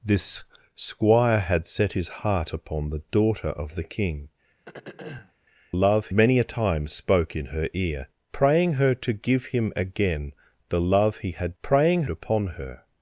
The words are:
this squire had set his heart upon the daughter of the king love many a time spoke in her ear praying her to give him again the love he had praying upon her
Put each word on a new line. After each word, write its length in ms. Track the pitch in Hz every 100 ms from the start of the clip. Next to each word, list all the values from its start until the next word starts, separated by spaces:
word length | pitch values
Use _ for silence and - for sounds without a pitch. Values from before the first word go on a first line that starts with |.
this 400 | 104 101 - - - _ _
squire 640 | - - - 107 113 120 110
had 280 | 87 87 -
set 260 | - 104
his 140 | 95 85
heart 460 | - 107 95 76
upon 360 | - - 78 73
the 140 | 76 -
daughter 380 | 104 110 107 78
of 260 | - 76
the 80 | 85
king 460 | 80 - 95 76 71 _ _ _ - - - - - 135 - _ _ _ _
love 380 | 87 98 107 -
many 260 | 98 113 127
a 60 |
time 420 | 113 - 107 80 76
spoke 480 | - - 95 80
in 120 | 80 71
her 220 | 80 80
ear 340 | 92 90 71 65 _ _
praying 440 | - 139 160 180
her 200 | 135 135
to 180 | 127 -
give 340 | 104 - 131 -
him 260 | 123 110
again 580 | - 95 - 98 78 71 - _ _ _
the 120 | 87
love 380 | 87 98 107 -
he 140 | 98
had 240 | - 90 -
praying 440 | - 139 160 180 135
upon 380 | 80 - 110 98
her 300 | 73 67 62 _ _